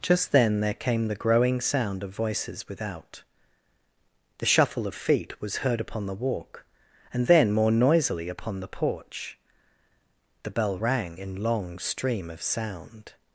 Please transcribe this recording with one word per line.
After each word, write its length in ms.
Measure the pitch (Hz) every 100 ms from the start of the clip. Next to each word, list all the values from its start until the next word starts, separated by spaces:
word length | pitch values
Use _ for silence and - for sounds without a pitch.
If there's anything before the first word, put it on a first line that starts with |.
Just 300 | - 180 -
then 300 | 139 113 107
there 120 | 104
came 340 | 104 - 117 110
the 80 |
growing 460 | 104 113 117 123 127
sound 400 | - 139 107 95
of 60 | 95
voices 580 | 98 113 107 - - -
without; 560 | 98 104 85 - - _ _ _ _ _ _ _ _ _ _ _ -
the 60 | -
shuffle 400 | - 143 - 104
of 80 |
feet 440 | - - 135 85 -
was 160 | 104 -
heard 220 | 131 117
upon 280 | 110 113 98
the 60 |
walk 500 | 98 131 98 - - _ _ _ _ _
and 140 | 123 123
then 240 | 170 110
more 200 | 107 110
noisily 580 | 113 127 165 - 87 85
upon 300 | 90 110 98
the 80 | 92
porch. 680 | - 147 87 - - - - _ _ _ _ _ _ _ _ _ _
The 80 | -
bell 280 | 107 107 92
rang 420 | 113 127 87 85
in 260 | 98 95
long 360 | 110 113 90 87
stream 520 | - - 131 113 82
of 120 | 82
sound. 720 | - - 110 90 82 110 107 - _